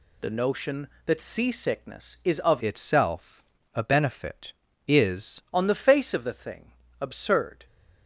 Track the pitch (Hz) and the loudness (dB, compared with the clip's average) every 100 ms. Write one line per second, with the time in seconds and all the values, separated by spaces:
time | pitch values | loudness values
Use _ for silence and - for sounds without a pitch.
0 | _ _ 113 110 127 131 - 139 143 - | _ _ -8 -2 -2 -2 -6 -8 -12 -10
1 | - 156 - - 247 226 - 113 - 104 | -4 0 2 2 0 -2 -2 -4 -8 -12
2 | - - 185 165 170 139 107 - - 147 | -10 -4 -2 0 2 0 0 -2 2 4
3 | 92 85 _ _ _ _ _ 113 110 139 | 2 -2 _ _ _ _ _ -8 0 2
4 | 143 - - - - _ _ _ - 147 | 2 -6 -14 -12 -20 _ _ _ 2 4
5 | 101 92 - - _ 180 190 202 - 285 | 4 0 -4 -4 _ -2 0 2 4 4
6 | 247 165 120 - 123 82 - _ _ _ | 4 -4 -4 -8 -12 -14 -18 _ _ _
7 | 135 - - 180 98 - - _ _ _ | -6 -4 0 0 0 -12 -20 _ _ _